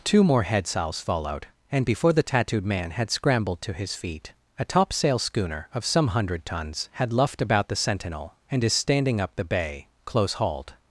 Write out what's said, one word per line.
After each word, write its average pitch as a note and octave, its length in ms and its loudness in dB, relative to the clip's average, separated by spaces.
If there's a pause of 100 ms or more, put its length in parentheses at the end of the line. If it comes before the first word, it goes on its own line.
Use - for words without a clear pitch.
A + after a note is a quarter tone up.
Two G#3 200 6
more C3+ 200 6
headsails F2+ 560 -2
followed; D2 480 -4 (240)
and C3+ 140 2
before E3 280 4
the D#3 100 4
tattooed A2+ 420 0
man F#2 260 -2
had A2+ 180 -4
scrambled A2 520 0
to - 120 -8
his F#2+ 220 -6
feet, - 380 -10 (260)
a C#3 60 -2
topsail D#3+ 540 2
schooner, D#2+ 540 -4
of A#2+ 120 -6
some D#3 240 2
hundred F#2 360 -2
tons, D#2+ 480 -8
had A#2+ 200 -2
luffed C3 280 0
about G#2+ 280 2
the G#2 60 -4
sentinel E2+ 600 -4 (140)
and B2+ 140 0
is A2 100 2
standing C3+ 480 2
up F#2 140 -4
the F#2+ 100 -4
bay, D#2+ 420 -4 (180)
close G#2 280 0
hauled. D#2 400 -4 (160)